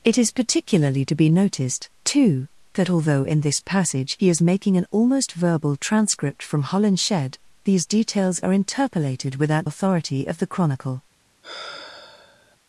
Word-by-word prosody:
It 230 Hz, +1 st, +3 dB
is 230 Hz, -3 st, +4 dB
particularly 200 Hz, -, +1 dB
to 145 Hz, -, -2 dB
be 160 Hz, 0 st, +4 dB
noticed, 160 Hz, -7 st, 0 dB
too, 195 Hz, -, +3 dB, 0.3 s
that 185 Hz, -3 st, 0 dB
although 155 Hz, -5 st, +2 dB
in 155 Hz, +2 st, 0 dB
this 145 Hz, -2 st, +1 dB
passage 150 Hz, -8 st, -1 dB
he 190 Hz, -, +3 dB
is 170 Hz, -1 st, +2 dB
making 190 Hz, +3 st, +2 dB
an 175 Hz, -, 0 dB
almost 245 Hz, +4 st, +2 dB
verbal 165 Hz, -4 st, 0 dB
transcript 180 Hz, -4 st, 0 dB
from 150 Hz, -2 st, -3 dB
Holinshed, 185 Hz, -4 st, 0 dB, 0.3 s
these 190 Hz, -5 st, +2 dB
details 200 Hz, -4 st, 0 dB
are 185 Hz, -, -1 dB
interpolated 170 Hz, -, -2 dB
without 155 Hz, +2 st, 0 dB
authority 150 Hz, -4 st, -2 dB
of -, -, -6 dB
the 195 Hz, -, -3 dB
chronicle. 135 Hz, -7 st, -3 dB
170 Hz, 140 wpm, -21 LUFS, 145-200 Hz, 0.3 s, is